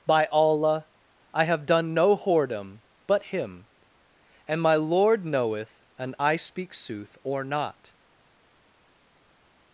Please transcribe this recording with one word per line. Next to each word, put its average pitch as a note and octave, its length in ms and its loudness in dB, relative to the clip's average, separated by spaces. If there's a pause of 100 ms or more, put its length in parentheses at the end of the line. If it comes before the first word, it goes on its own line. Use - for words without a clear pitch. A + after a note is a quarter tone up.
By D#3 260 4
Allah, D#3 560 2 (440)
I D#3 120 0
have D#3+ 240 0
done E3 260 2
no F#3 240 4
whoredom, A#2 640 -2 (240)
but G3 180 0
him, G#2 460 -8 (800)
and E3 140 -2
my D#3+ 140 4
Lord F3+ 500 2
knoweth A#2 560 -4 (160)
an C3 220 -8
I D3 180 2
speak - 380 -8
sooth G#2 480 -10
or C3+ 220 -6
not! C#3 500 -8 (1800)